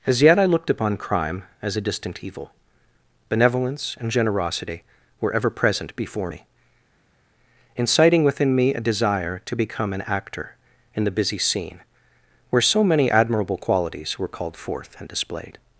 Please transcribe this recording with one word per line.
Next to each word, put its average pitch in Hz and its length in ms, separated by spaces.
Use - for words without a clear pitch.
"As 127 160
yet 165 160
I 196 60
looked 170 260
upon 104 260
crime 87 460
as 104 160
a 104 100
distant 95 360
evil; 92 320
benevolence 127 720
and 117 100
generosity 101 720
were 107 120
ever 110 200
present - 440
before 98 360
me, 87 180
inciting 160 480
within 135 320
me 127 180
a 120 60
desire 101 640
to - 120
become 113 380
an 98 100
actor - 540
in 110 100
the 101 140
busy 104 200
scene 85 440
where 123 120
so 214 220
many 151 260
admirable 110 480
qualities 82 600
were 92 80
called 85 280
forth - 440
and 85 80
displayed. - 500